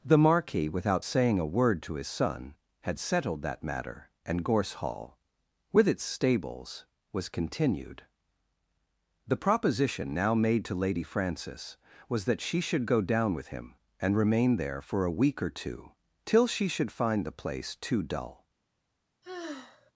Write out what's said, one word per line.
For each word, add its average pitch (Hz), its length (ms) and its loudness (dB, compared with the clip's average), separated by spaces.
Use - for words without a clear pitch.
The 156 140 6
Marquis, 156 500 4
without 92 380 0
saying 120 380 2
a 80 60 0
word 98 380 2
to 87 100 -6
his 71 120 -6
son, 69 480 -4
had 82 180 -4
settled 107 420 -2
that 73 220 -6
matter, 67 460 -8
and 85 200 -2
Gorse 107 300 0
Hall, 58 440 -8
with 208 160 6
its 123 160 0
stables, 73 800 -2
was 95 160 -4
continued. 85 760 -4
The 113 100 2
proposition 131 760 0
now 101 220 2
made 113 300 2
to 98 100 -4
Lady 90 260 0
Frances - 760 -4
was 107 180 -2
that 117 140 2
she - 200 -2
should 143 260 -2
go 113 160 2
down 110 320 2
with 69 140 -6
him 62 260 -10
and 98 160 2
remain 110 400 4
there 69 240 -4
for 95 240 -2
a 87 80 2
week 123 300 0
or 85 80 -2
two - 400 -10
till 233 220 4
she 208 220 -2
should 135 240 -2
find 107 340 0
the 76 60 -6
place - 420 -8
too 104 300 -2
dull. 67 400 -8